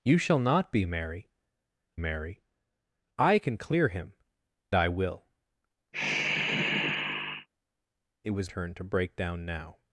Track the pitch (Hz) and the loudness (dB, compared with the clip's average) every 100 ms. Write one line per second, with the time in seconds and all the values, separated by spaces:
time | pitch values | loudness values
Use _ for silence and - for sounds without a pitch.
0 | 120 170 - 151 123 160 - 113 90 85 | 6 4 6 4 6 2 2 0 0 -2
1 | 82 85 - _ _ _ _ _ _ - | -4 -8 -14 _ _ _ _ _ _ -6
2 | 82 78 78 - _ _ _ _ _ _ | -4 -4 -6 -12 _ _ _ _ _ _
3 | _ - 151 208 - 113 - 165 143 87 | _ 0 4 4 0 -4 0 2 2 0
4 | 73 _ _ _ _ _ _ 95 87 87 | -10 _ _ _ _ _ _ 2 2 2
5 | 92 - _ _ _ _ _ _ _ - | -2 -4 _ _ _ _ _ _ _ -8
6 | - - - - - - - - - - | -4 -2 -2 -2 -2 -2 -2 -2 -2 -4
7 | - - - - - _ _ _ _ _ | -6 -8 -10 -12 -18 _ _ _ _ _
8 | _ _ 107 101 95 - 87 85 95 95 | _ _ -4 -4 -4 -6 -8 -8 -2 0
9 | 92 - 87 85 85 82 80 - _ | 0 -2 -4 -4 -6 -8 -10 -18 _